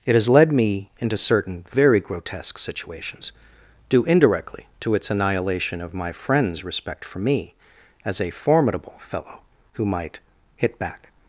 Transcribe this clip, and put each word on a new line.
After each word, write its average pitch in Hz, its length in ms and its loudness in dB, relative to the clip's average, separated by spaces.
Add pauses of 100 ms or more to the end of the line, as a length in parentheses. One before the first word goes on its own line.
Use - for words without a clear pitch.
It 117 100 4
has 113 140 4
led 151 220 8
me 104 460 0
into 110 200 -2
certain 92 540 0
very 131 300 4
grotesque - 560 -10
situations, - 760 -10 (580)
due 123 140 6
indirectly 147 640 2 (140)
to 110 140 0
its - 160 -2
annihilation 95 720 -2
of 85 100 -10
my 87 200 -6
friends' 101 520 0
respect - 400 -8
for - 140 -12
me, 113 360 -4 (500)
as 98 160 -4
a 90 100 -2
formidable 143 680 0
fellow - 440 -12 (300)
who 113 120 -4
might 87 360 -4 (360)
"hit - 220 -2
back." - 320 -10 (180)